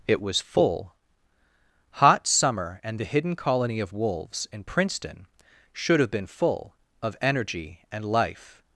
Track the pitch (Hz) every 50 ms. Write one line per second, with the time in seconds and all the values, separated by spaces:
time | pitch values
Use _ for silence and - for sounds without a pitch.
0 | _ - 110 - 104 101 92 - - - - 175 175 104 85 87 92 90 _ _
1 | _ _ _ _ _ _ _ _ _ _ _ _ _ _ _ _ _ _ _ -
2 | 139 143 180 - - - - - - 139 117 98 87 82 92 98 - 110 113 107
3 | 110 - - 147 156 175 175 - - 147 127 127 123 117 113 110 104 90 101 104
4 | 113 110 90 80 - - - - - - - 107 98 - - 175 190 196 - -
5 | - - - 90 92 _ _ _ _ _ _ _ _ _ _ - - - 170 151
6 | 135 107 - 104 95 - - - 170 160 104 - 50 - _ _ _ _ _ _
7 | - 113 98 - - 135 139 135 107 - - 87 80 80 85 _ _ _ - 107
8 | 107 104 107 117 107 85 - - - - - _ _ _ _